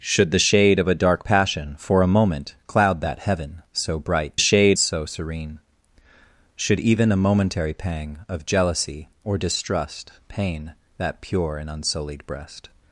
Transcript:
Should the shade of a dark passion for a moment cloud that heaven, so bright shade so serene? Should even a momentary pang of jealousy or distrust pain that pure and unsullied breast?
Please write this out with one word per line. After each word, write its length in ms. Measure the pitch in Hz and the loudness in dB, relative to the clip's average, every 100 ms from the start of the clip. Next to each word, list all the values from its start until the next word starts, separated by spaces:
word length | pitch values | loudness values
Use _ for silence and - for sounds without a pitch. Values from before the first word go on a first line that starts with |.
Should 280 | - - 90 | -2 2 2
the 80 | 92 | 2
shade 400 | - 101 101 95 | 4 6 6 4
of 80 | 87 | 2
a 80 | |
dark 320 | 85 92 87 | 2 2 2
passion 500 | - 101 98 - 73 71 | 2 2 2 -2 -10 -12
for 260 | - 95 | 0 2
a 120 | 92 | 4
moment 400 | 104 107 73 - - - | 4 2 0 -8 -18 -2
cloud 320 | 110 101 85 | 2 2 2
that 180 | 78 64 | -4 -4
heaven, 440 | - 90 73 80 _ | -4 -2 -4 -12 _
so 260 | - - 80 | -8 -4 -4
bright 340 | 80 82 73 - | 0 -2 -2 -2
shade 400 | - 101 101 95 | 2 6 6 4
so 280 | - 82 | 0 -2
serene? 540 | 76 - 80 82 78 78 _ _ _ _ _ _ _ _ _ | -6 -8 -8 -8 -10 -14 _ _ _ _ _ _ _ _ _
Should 240 | - - 104 | -10 -2 0
even 320 | 113 110 113 | 2 2 2
a 60 | 95 | 2
momentary 560 | 98 101 95 98 78 | 4 2 2 -2 -4
pang 460 | 78 95 80 76 76 - | -4 -6 -6 -8 -14 -10
of 160 | 90 | -10
jealousy 680 | - 98 90 82 - 73 71 _ | -2 0 0 -2 -6 -10 -16 _
or 120 | 104 98 | -6 -2
distrust 760 | 87 - - 90 73 - - - _ | -2 -4 -4 -4 -4 -12 -20 -20 _
pain 460 | - 98 78 78 - _ - | -6 -4 -4 -10 -16 _ -6
that 260 | 87 - | -6 -6
pure 340 | - 95 82 76 | -6 -4 -2 -6
and 120 | 76 | -8
unsullied 560 | 78 76 80 73 71 | -8 -6 -6 -8 -10
breast? 440 | - 69 76 - - _ _ | -10 -12 -12 -20 -20 _ _